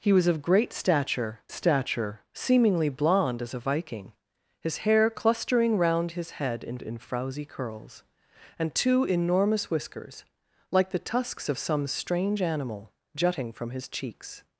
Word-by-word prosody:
He 205 - +3
was 185 -3 +6
of 170 -3 +2
great 190 +10 +3
stature 125 - 0
stature, 120 - 0
seemingly 215 - +4
blonde 150 -2 +2
as 120 +1 -6
a 125 - -4
viking, 135 - -4 0.5
his 165 -2 -3
hair 220 +1 +4
clustering 230 -1 +2
round 170 0 +2
his 170 -3 -7
head 120 -4 -2
in 125 +1 -7
in 115 +1 -8
frowsy 130 +4 -5
curls, 110 -7 -9 0.6
and 160 -2 -2
two 255 +1 +4
enormous 185 +4 +2
whiskers, 160 -2 -5 0.5
like 185 0 +3
the 180 - -1
tusks 245 -2 -3
of 145 - 0
some 145 -2 -1
strange 185 +8 -1
animal, 125 - -3 0.2
jutting 150 -7 0
from 120 +1 -8
his 130 0 -7
cheeks. - - -8
165 Hz, 150 wpm, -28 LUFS, 130-190 Hz, 0.6 s, was